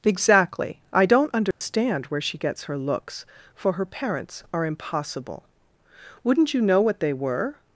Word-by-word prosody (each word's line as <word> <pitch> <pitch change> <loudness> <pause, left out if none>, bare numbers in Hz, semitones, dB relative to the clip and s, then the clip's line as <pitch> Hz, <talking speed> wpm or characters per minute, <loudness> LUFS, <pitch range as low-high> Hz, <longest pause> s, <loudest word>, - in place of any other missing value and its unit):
"Exactly. 200 -3 +4
I 190 - +6
don't 260 +9 +5
understand 220 - -1
where 145 -1 -4
she 160 - -3
gets - - -4
her 145 - -6
looks, 140 0 -5 0.3
for 195 - -1
her 195 +2 -3
parents 260 +8 -6
are 165 -1 -1
impossible. 150 -5 -7 0.8
Wouldn't 290 +4 +3
you 255 - +2
know 195 -2 +5
what 210 -1 0
they 150 -3 0
were?" 135 - -3
190 Hz, 155 wpm, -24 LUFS, 150-225 Hz, 0.8 s, I